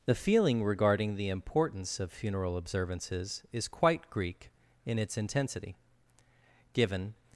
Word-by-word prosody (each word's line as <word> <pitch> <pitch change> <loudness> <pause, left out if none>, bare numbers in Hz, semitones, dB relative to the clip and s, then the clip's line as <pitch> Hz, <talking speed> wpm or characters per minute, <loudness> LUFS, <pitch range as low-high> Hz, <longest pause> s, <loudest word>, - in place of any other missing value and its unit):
The 125 - +5
feeling 195 - +4
regarding 105 +1 +3
the 100 0 -2
importance 95 - -1
of 95 -4 -4
funeral 95 -4 -3
observances 90 +2 -4
is 115 -5 -2
quite 165 - +3
Greek 90 -4 -5 0.3
in 115 0 -2
its 110 -1 -2
intensity. 105 -3 -2 1.0
Given 100 -4 +1
105 Hz, 120 wpm, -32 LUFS, 95-115 Hz, 1.0 s, The